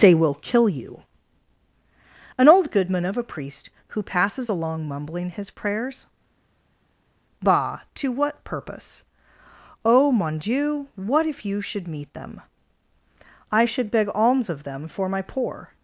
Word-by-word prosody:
"They 190 -5 +11
will 160 -3 +3
kill 235 - +3
you." 145 - -5 1.4
"An 260 +4 +9
old 350 -1 +8
goodman 185 -3 +1
of 195 +5 -3
a 240 -1 -3
priest, 140 -3 -9 0.2
who 215 - -3
passes 205 +6 0
along 160 -6 -3
mumbling 155 +5 -6
his 200 +2 -9
prayers? 225 +6 -4 1.4
Bah! - - +2
To 270 -3 -1
what 290 +4 -2
purpose?" - - -9 0.8
"Oh, 255 +5 +6
mon 160 -10 0
Dieu! 285 - -1
what 265 +12 +1
if 295 -8 -6
you 200 0 -2
should 200 -3 -5
meet 150 -3 -8
them!" - - -12 1.1
"I 220 +2 +5
should 235 -1 -2
beg 215 -3 +2
alms 235 +1 +3
of 150 -4 -5
them 140 +2 -8
for 190 +4 -3
my 195 +1 -2
poor." 250 +7 -6
205 Hz, 145 wpm, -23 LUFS, 165-245 Hz, 1.4 s, They